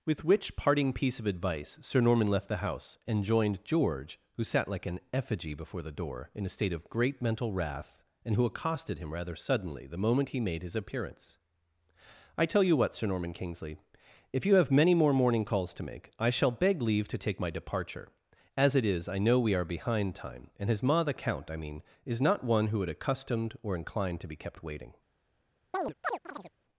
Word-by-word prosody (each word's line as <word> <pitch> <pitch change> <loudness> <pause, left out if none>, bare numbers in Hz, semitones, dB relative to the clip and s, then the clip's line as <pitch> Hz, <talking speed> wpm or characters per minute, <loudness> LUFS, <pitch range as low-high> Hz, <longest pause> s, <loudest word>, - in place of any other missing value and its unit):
With 155 -2 -1
which 190 +6 +4
parting 145 -2 +3
piece 125 +1 -1
of 110 - -5
advice 90 -6 -3
Sir 130 - +2
Norman 120 -2 +5
left 100 -1 +1
the - - -1
house, - - -5
and 105 -3 0
joined 105 -2 +2
George, 80 - 0
who - - -3
sat - - +1
like - - -5
an 90 +1 -5
effigy 110 - -2
before 75 - -9
the 80 - -9
door, 60 -3 -8
in 105 - -6
a 95 - -3
state 95 -2 -1
of 85 0 -8
great 125 +4 0
mental 115 -1 -1
wrath, 80 -7 -5 0.2
and 115 - -1
who 120 +4 +4
accosted 160 +5 -3
him 80 -3 -9
rather 85 0 -5
suddenly - - -2
the 85 - -10
moment 120 +6 +3
he 130 - -3
made 90 -7 -2
his 90 - -8
appearance. - - -6 1.0
"I 165 - +3
tell 200 +5 +5
you 175 -3 +5
what, 120 - +2
Sir - - -3
Norman 90 -4 -2
Kingsley, 85 -3 -8 0.6
if 130 - 0
you 200 0 +7
have 175 -7 +6
many 155 +6 +7
more 155 -4 +6
morning 125 -4 +4
calls 95 -4 -1
to - - -7
make, - - -11
I 115 +2 +3
shall 125 - +4
beg 180 +8 +2
leave 105 -2 +1
to - - -4
take - - -3
my - - -2
departure. - - -6 0.5
As 140 +1 +5
it 130 -5 +4
is, 90 -4 0
I 95 +2 -3
know 120 +5 +5
we 110 -4 +3
are 90 -1 +2
behind 100 +2 -2
time, 60 -1 -12
and 100 - -4
his 115 -2 +1
ma 150 +6 +4
the 145 -3 0
count, 80 - -4
I 80 - -5
mean, 75 -1 -9 0.2
is 120 -1 -2
not 155 +7 +3
one 110 -3 +3
who 110 0 0
would 95 -3 -1
accustomed 120 - -2
or 100 -4 -2
inclined 90 0 -3
to - - -9
be 80 - -10
kept - - -12
waiting." 75 -6 -10
110 Hz, 210 wpm, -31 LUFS, 90-130 Hz, 1.0 s, you